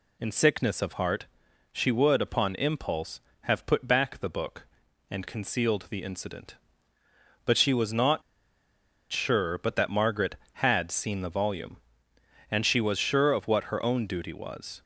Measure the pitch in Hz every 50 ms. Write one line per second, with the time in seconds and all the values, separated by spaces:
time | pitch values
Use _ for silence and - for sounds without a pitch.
0 | _ _ _ _ 117 110 - - - 151 - - 131 110 98 - - 87 - -
1 | 92 87 95 - - _ _ _ _ _ _ _ _ _ _ - - 135 117 113
2 | 139 151 143 110 110 - - 123 107 98 95 - 120 143 156 - - - 85 80
3 | 80 - - - _ _ _ _ - - 113 - - - 156 - - 120 123 131
4 | 135 - - - - 90 - 87 80 - _ - - _ _ _ _ _ _ _
5 | _ _ 107 98 92 - - 113 98 - - 123 120 117 107 98 - - 107 98
6 | - 95 92 - - 98 - 85 - - - _ _ _ _ _ _ _ _ _
7 | _ _ _ _ _ _ _ _ _ - 117 - - 143 131 120 113 104 110 113
8 | 123 139 156 - _ _ _ _ _ _ _ _ _ _ _ _ _ _ _ _
9 | _ _ - - - - 127 107 92 82 87 90 - 113 - - 104 - 101 104
10 | 107 113 107 104 98 90 - - - _ _ - - 127 113 92 85 85 - -
11 | - 110 104 98 92 87 87 98 101 107 101 82 55 - - - _ _ _ _
12 | _ _ _ _ _ _ _ - - _ 113 104 107 - - 123 110 104 101 -
13 | - - - 139 143 147 135 104 - - 123 104 - - 110 - - 120 127 123
14 | 113 90 98 87 82 80 78 - 95 92 - - - - - - _